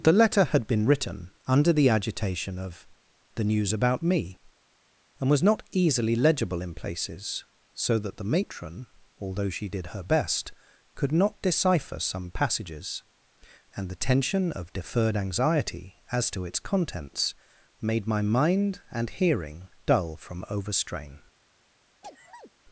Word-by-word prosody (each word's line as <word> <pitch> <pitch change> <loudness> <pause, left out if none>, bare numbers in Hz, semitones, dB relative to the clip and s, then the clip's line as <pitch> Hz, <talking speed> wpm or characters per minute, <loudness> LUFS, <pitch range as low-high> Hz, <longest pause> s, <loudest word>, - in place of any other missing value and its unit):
The 160 - +8
letter 205 -3 +6
had 125 -5 +1
been 110 -2 +1
written 100 -10 +1 0.2
under 145 +6 +6
the 150 -4 +6
agitation 100 -5 -1
of 95 -2 -10 0.5
the 110 - -1
news 105 -1 +2
about 125 +6 +1
me 165 - 0 0.8
and 135 - 0
was 145 +1 +4
not 215 +2 +5
easily 130 -11 +3
legible 120 - +2
in 90 -2 -7
places, 85 +4 -5 0.3
so 115 -1 +1
that 105 0 -7
the 110 -2 -5
matron, 120 - -3 0.3
although 100 0 -3
she 100 +3 -5
did 95 -2 -7
her 95 +1 -9
best, - - +1 0.4
could 140 - -2
not 190 +6 +2
decipher 185 -4 +2
some 90 -1 -3
passages, 105 - -2 0.7
and 95 -2 -6
the 90 - -9
tension 135 - +2
of 90 -1 -9
deferred 110 +3 -1
anxiety 100 - -1
as 125 -1 +2
to 95 -2 -5
its 85 - -2
contents 140 - -1 0.5
made 110 -1 -1
my 110 -1 0
mind 170 - +2
and 115 0 -4
hearing 95 - 0 0.2
dull 80 -3 +2
from 90 +1 -11
overstrain. 90 -8 -3
110 Hz, 135 wpm, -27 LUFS, 95-145 Hz, 0.8 s, The